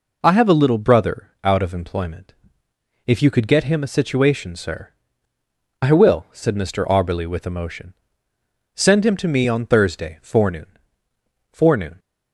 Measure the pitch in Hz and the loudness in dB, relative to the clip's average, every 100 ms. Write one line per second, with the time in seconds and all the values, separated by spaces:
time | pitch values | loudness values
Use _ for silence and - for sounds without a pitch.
0 | _ _ 160 196 233 156 143 113 107 120 | _ _ 2 2 4 4 4 0 4 4
1 | 85 - _ _ 98 95 92 90 87 104 | 2 -8 _ _ 0 0 -2 -8 -8 -8
2 | 87 82 - _ _ _ _ _ _ _ | -8 -12 -20 _ _ _ _ _ _ _
3 | - 120 143 - 107 147 139 160 139 - | -4 2 2 2 0 0 0 -4 -4 -4
4 | 135 131 139 135 92 82 - - - _ | -4 0 0 0 -10 -12 -12 -12 -14 _
5 | _ _ _ _ _ _ _ _ 131 156 | _ _ _ _ _ _ _ _ 2 4
6 | 214 80 - - 120 101 95 - 92 98 | 4 2 -6 -6 -4 -4 -6 -6 0 0
7 | 87 87 85 87 90 87 85 - 90 _ | 0 -4 -6 -8 -8 -8 -10 -12 -20 _
8 | _ _ _ _ _ _ _ - - 208 | _ _ _ _ _ _ _ -2 2 2
9 | 214 196 175 135 123 117 120 113 98 - | 2 -2 -2 -2 0 -2 0 2 2 -2
10 | 80 85 - 117 101 82 - _ _ _ | -14 -14 -2 0 0 -4 -16 _ _ _
11 | _ _ _ _ _ _ 160 127 82 85 | _ _ _ _ _ _ 0 2 -4 -12
12 | _ _ _ | _ _ _